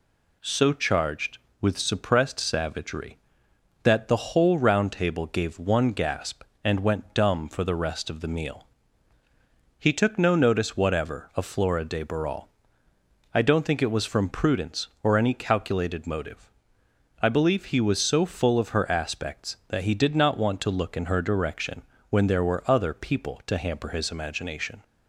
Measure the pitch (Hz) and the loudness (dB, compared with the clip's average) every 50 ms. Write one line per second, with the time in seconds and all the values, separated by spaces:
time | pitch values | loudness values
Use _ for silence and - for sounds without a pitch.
0 | _ _ _ _ _ _ _ _ - - - - 139 143 143 - - - 104 85 | _ _ _ _ _ _ _ _ -8 -6 2 4 4 4 4 0 0 2 2 2
1 | 80 76 76 - - - - - _ _ _ _ - 101 90 - - - 107 92 | 2 0 -4 -6 -8 -10 -10 -14 _ _ _ _ 0 0 0 0 -4 -4 -4 -6
2 | - - 123 123 131 139 - - - - - 82 80 78 76 - - - - 76 | 0 2 4 4 4 2 -4 -6 -4 -2 -2 -2 -2 -4 -6 -8 -10 -8 -10 -10
3 | - 60 - _ _ _ _ _ _ _ _ _ _ _ _ _ _ 120 110 113 | -10 -12 -16 _ _ _ _ _ _ _ _ _ _ _ _ _ _ 2 2 2
4 | - - 117 113 - - - 165 170 180 180 160 123 113 101 101 101 98 - - | 2 0 -2 -2 -2 -2 2 4 4 4 4 4 4 4 4 4 2 0 -2 -2
5 | 90 85 80 82 82 78 - 90 87 80 78 - 85 95 107 120 127 127 104 - | -2 -2 -2 -4 -6 -4 -2 -4 -4 -4 -6 -6 0 2 2 4 4 2 0 0
6 | 85 76 69 65 - - - _ - _ _ _ - 107 101 98 98 107 107 98 | -2 -2 -4 -6 -8 -12 -14 _ -20 _ _ _ -2 0 0 2 2 0 0 0
7 | - - _ - 107 101 92 82 78 78 - - 90 92 87 85 82 80 80 - | -6 -4 _ 2 2 2 2 0 -4 -8 -6 -4 -2 -2 -2 -2 -2 -4 -4 -6
8 | - - 82 80 82 80 82 82 78 69 - - _ _ _ _ _ _ _ _ | -10 -10 -10 -8 -6 -4 -4 -4 -4 -6 -10 -12 _ _ _ _ _ _ _ _
9 | _ _ _ _ _ _ _ _ _ _ _ _ _ _ _ _ - 151 151 - | _ _ _ _ _ _ _ _ _ _ _ _ _ _ _ _ 0 0 2 2
10 | 208 214 214 - 175 175 180 170 135 117 110 107 107 - - - 95 95 92 82 | 0 0 2 2 2 4 4 6 4 4 4 2 0 -2 0 0 2 2 2 0
11 | 78 80 73 67 - - _ - 92 - - - 98 92 87 82 80 80 85 80 | -2 -4 -8 -12 -12 -6 _ -6 -6 -4 -2 0 0 2 0 -2 -4 -4 -6 -8
12 | 78 - 82 80 78 73 65 - - _ _ _ _ _ _ _ _ _ _ _ | -6 -6 -6 -4 -4 -4 -6 -8 -12 _ _ _ _ _ _ _ _ _ _ _
13 | _ _ _ _ _ _ - 117 113 143 147 165 151 - 151 131 135 110 110 110 | _ _ _ _ _ _ 0 2 4 4 4 2 2 0 0 0 0 0 0 -2
14 | - - - 113 101 92 - - - 156 139 98 80 76 - - - - _ _ | -2 0 0 0 0 0 0 0 2 2 2 0 -2 -6 -8 -10 -10 -10 _ _
15 | - 110 107 107 113 123 123 - - - 120 104 - - 98 92 90 85 87 82 | 2 2 4 4 4 2 0 -2 0 0 0 0 2 -2 -2 -2 -2 -2 -4 -6
16 | - 87 80 76 69 - - _ - _ _ _ _ _ _ _ _ _ _ _ | -6 -6 -6 -6 -6 -10 -16 _ -20 _ _ _ _ _ _ _ _ _ _ _
17 | _ _ _ _ - 113 113 147 156 170 190 190 - - - 127 113 104 98 - | _ _ _ _ 0 2 2 2 2 2 2 0 -2 -2 0 2 2 2 2 2
18 | - - - 151 180 175 - - - 123 120 117 110 - - 107 92 - 90 85 | 0 0 2 0 0 0 -2 0 2 2 4 2 0 2 0 0 2 2 0 -2
19 | 78 - - - - 71 - _ - - - _ _ _ - 95 92 107 107 101 | -2 -4 -8 -8 -8 -8 -8 _ -12 -12 -12 _ _ _ -6 -4 0 -2 0 2
20 | 135 147 151 156 147 147 - - 107 104 98 98 - 107 95 92 85 - - 92 | 0 0 2 2 2 2 2 0 0 0 0 -2 -2 -2 0 0 -2 -2 -4 -6
21 | 87 85 95 92 87 95 104 98 87 78 - - - - - - - _ _ _ | -2 0 0 0 2 0 0 0 0 -2 -4 -6 -10 -8 -8 -12 -16 _ _ _
22 | _ _ - 104 101 98 95 90 90 87 87 90 - - 131 123 98 80 73 _ | _ _ 2 2 4 4 4 2 2 2 0 0 2 2 2 2 2 -2 -4 _
23 | - - 139 123 - 73 65 - - - 104 87 78 90 78 73 - - - 82 | -6 -4 -4 -4 -4 -8 -12 -12 -6 -4 -4 -2 -2 -4 -6 -6 -8 -6 -6 -4
24 | 78 - 87 80 78 76 76 - 87 87 78 76 - - - 101 _ _ _ _ | -4 -4 -6 -6 -8 -8 -8 -8 -8 -8 -8 -8 -8 -10 -10 -16 _ _ _ _
25 | _ | _